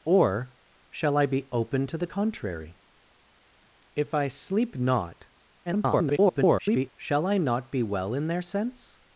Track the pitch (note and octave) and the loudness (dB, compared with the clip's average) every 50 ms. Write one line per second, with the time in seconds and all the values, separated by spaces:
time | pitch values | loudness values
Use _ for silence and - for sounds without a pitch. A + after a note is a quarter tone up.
0 | _ D#3 F3+ G3 D3 G2+ F#2 A2+ B2+ B2+ - _ _ _ _ _ _ _ - - | _ 4 4 6 6 4 2 -2 -4 -8 -14 _ _ _ _ _ _ _ -8 -2
1 | - D3 C#3+ D3 C#3+ C3+ C3+ C3 B2+ - - A#2 A2+ - - C3 C3+ C3+ - D3+ | -2 0 2 2 2 2 0 -2 -2 -2 -2 -2 -2 0 0 -2 -2 -2 -4 -6
2 | F3 E3 - G3 G#3 A3 G#3+ - - G2 E2+ D#2+ D#2+ D#2+ F2+ _ _ _ _ _ | -6 -4 -4 -2 -2 -2 -4 -4 -6 -6 -6 -6 -8 -12 -16 _ _ _ _ _
3 | _ _ _ _ _ _ _ _ _ _ _ _ _ _ _ _ _ _ _ D3 | _ _ _ _ _ _ _ _ _ _ _ _ _ _ _ _ _ _ _ -4
4 | D3 - - D3+ C#3+ C#3 - - - - F#3+ G#3+ A#3+ A#3+ - C3 B2 B2+ C3 A2+ | -4 -2 -2 -2 -2 -2 -4 -6 -6 -2 0 0 0 0 -2 -2 0 2 2 0
5 | F2 E2+ F#2 _ - _ _ _ _ _ _ _ _ F3 F3 G#3 G3+ C3 B2+ A#2+ | -2 -4 -12 _ -20 _ _ _ _ _ _ _ _ -2 -2 0 2 2 2 2
6 | B2 C3+ C#3+ D#3 G3+ F#3+ - - D3+ F3+ B2 F#2+ - G3 A3+ - C3 - _ - | 2 2 2 4 2 2 4 4 4 4 4 4 2 2 0 0 0 -2 _ -18
7 | - - D3 D3 E3 F#3+ G#3 G3+ E3 C3 A#2+ B2+ B2+ - - C3 A#2 G#2 G2+ F#2+ | -6 -2 -2 0 0 0 0 0 2 0 0 -2 -2 -4 -2 -2 0 0 0 -2
8 | F#2 G2 A#2+ C#3+ D3+ D#3+ E3+ F3+ F3+ - - G3+ A3 B3 B3 - - - - _ | -2 -2 -2 -2 -2 -2 -4 -4 -6 -4 -4 -4 -4 -4 -6 -10 -16 -16 -18 _
9 | _ _ _ | _ _ _